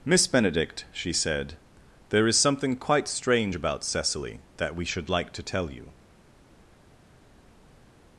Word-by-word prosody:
"Miss 180 Hz, 0 st, +6 dB
Benedict," 130 Hz, -9 st, +1 dB
she -, -, -5 dB
said, 70 Hz, +4 st, -1 dB, 0.5 s
"there 105 Hz, +1 st, +4 dB
is 115 Hz, -1 st, +4 dB
something 140 Hz, 0 st, +4 dB
quite 150 Hz, +3 st, +1 dB
strange 115 Hz, -7 st, +1 dB
about 90 Hz, -, -4 dB
Cecily -, -, -2 dB, 0.2 s
that 85 Hz, -, -5 dB
we 85 Hz, -, -5 dB
should 85 Hz, -, -5 dB
like -, -, -1 dB
to -, -, -10 dB
tell 90 Hz, -4 st, -4 dB
you. 65 Hz, -3 st, -17 dB
110 Hz, 130 wpm, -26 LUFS, 85-140 Hz, 0.5 s, Miss